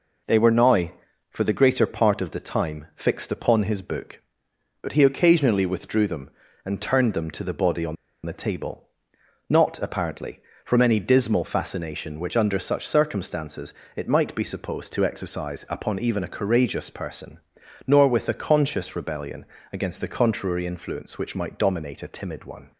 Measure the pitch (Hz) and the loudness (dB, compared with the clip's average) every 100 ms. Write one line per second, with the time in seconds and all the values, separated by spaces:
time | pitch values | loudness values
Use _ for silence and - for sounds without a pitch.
0 | _ _ - 110 117 113 123 104 104 - | _ _ 0 4 6 6 6 4 0 -8
1 | _ _ _ - 104 98 131 131 110 - | _ _ _ -2 -2 4 4 4 0 4
2 | 110 98 90 - - 117 82 78 76 _ | 2 2 -2 -4 -4 -2 -2 -4 -12 _
3 | - - - - - 113 101 101 90 76 | -2 0 -4 -2 2 2 2 -4 -4 -8
4 | - - _ _ _ _ _ _ - 151 | -8 -20 _ _ _ _ _ _ -2 4
5 | 135 135 170 175 135 101 92 87 - 110 | 4 6 4 6 4 2 0 -2 -2 0
6 | 104 80 69 _ _ _ 98 98 - 131 | 0 -2 -8 _ _ _ -6 -6 0 2
7 | 123 92 80 - 90 82 92 85 82 78 | 2 0 -4 -6 -6 0 0 0 -4 -6
8 | _ _ 85 - 110 87 73 - _ _ | _ _ -8 -6 -4 -4 -6 -10 _ _
9 | _ _ _ _ _ 156 - - 101 104 | _ _ _ _ _ 2 2 0 -4 -2
10 | 82 78 62 - _ _ - 120 123 110 | -4 -4 -10 -12 _ _ 0 4 4 2
11 | 92 131 113 98 82 - - 92 82 78 | 4 4 4 0 0 -2 0 -2 -4 -6
12 | 78 76 87 120 107 95 - - - 151 | -8 -6 -2 0 2 0 -2 -2 0 0
13 | 151 101 87 85 76 - 71 - - - | 2 -2 -4 -6 -6 -6 -8 -10 -12 -8
14 | 92 151 160 - 104 92 - 76 - - | 0 0 0 -2 -2 -4 -6 -8 -6 -2
15 | 98 - 90 92 73 71 - - - 98 | -2 -2 -4 -4 -4 -8 -8 -6 -4 -2
16 | 117 104 87 - 101 120 123 80 - - | -2 -2 -4 -6 0 2 2 -2 -6 -8
17 | 76 - - - _ _ - - - 143 | -8 -2 -2 -4 _ _ -20 -12 4 6
18 | 139 117 - 110 - 151 143 98 - 87 | 6 4 0 -6 2 2 4 0 -4 -6
19 | 78 76 71 71 - - - 92 95 - | -6 -6 -6 -10 -14 -20 -12 -4 -4 -2
20 | 95 - 117 107 95 90 87 87 - 85 | -6 2 2 2 -2 -2 -2 -6 -6 -8
21 | - - 95 92 87 - 101 90 73 73 | -8 -8 -6 -4 -6 0 0 0 -6 -8
22 | 82 - 92 76 67 - 71 | -10 -8 -8 -8 -10 -16 -16